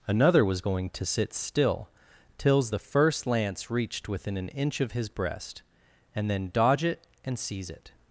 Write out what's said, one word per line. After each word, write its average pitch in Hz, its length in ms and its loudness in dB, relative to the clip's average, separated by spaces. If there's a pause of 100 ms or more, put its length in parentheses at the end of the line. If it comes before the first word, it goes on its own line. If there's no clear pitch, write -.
Another 131 360 6
was 95 180 2
going 92 320 -2
to - 140 -6
sit - 280 -2
still 95 560 -2 (500)
tills 139 320 4
the 107 100 -2
first - 480 0
lance 110 440 -2
reached 117 380 -4
within 101 280 -4
an 92 120 -4
inch 139 300 -4
of 123 140 -2
his 113 160 -4
breast, - 540 -6 (520)
and 104 160 -2
then 95 220 -2
dodge 135 320 4
it - 220 -4 (180)
and 127 140 -4
seize 95 300 -8
it. - 220 -16 (200)